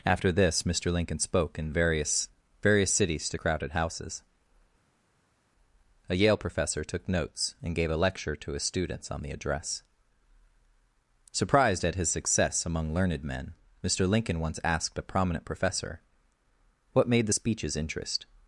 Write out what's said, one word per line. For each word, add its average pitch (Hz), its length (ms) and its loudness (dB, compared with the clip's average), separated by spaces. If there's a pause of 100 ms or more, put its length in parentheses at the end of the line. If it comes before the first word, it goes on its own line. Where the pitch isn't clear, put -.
After 92 260 2
this 87 340 4
Mister 87 260 0
Lincoln 82 280 -2
spoke - 400 0
in 78 120 -6
various 80 560 2 (360)
various 104 300 4
cities 82 360 0
to - 80 -6
crowded 78 380 -2
houses. - 500 -4 (1900)
A 95 80 0
Yale 104 220 6
professor 78 460 -4
took - 240 -6
notes - 540 -2
and 82 140 -4
gave 82 140 0
a 80 60 0
lecture 82 400 0
to - 160 -10
his 71 120 -4
students 78 460 -4
on 73 120 -6
the 71 100 -8
address. - 500 -4 (1500)
Surprised 110 520 4
at 85 120 0
his 90 160 0
success - 540 0
among 80 280 -2
learned 85 300 0
men, 69 300 -8 (280)
Mister 92 240 0
Lincoln 98 340 2
once 80 240 -2
asked 82 340 0
a - 140 -10
prominent 92 340 0
professor - 560 -4 (920)
"what - 160 4
made 117 180 4
the 101 80 0
speeches 98 440 -2
interest?" - 500 -6 (220)